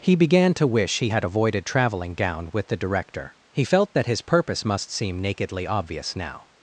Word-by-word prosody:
He 185 - +6
began 180 +1 +5
to 155 - +3
wish 115 -4 +2
he 120 -4 -1
had 110 0 0
avoided 110 -2 0
traveling 95 -10 0
gown 85 -3 -3
with - - -3
the - - -2
director. - - -5 0.2
He 140 - 0
felt 195 +8 +3
that 135 -6 +1
his 115 -3 0
purpose 170 -5 +1
must 100 -3 -2
seem 95 -5 -4
nakedly 95 -2 -4
obvious 100 -4 -4
now. - - -9
110 Hz, 200 wpm, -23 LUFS, 95-150 Hz, 0.2 s, He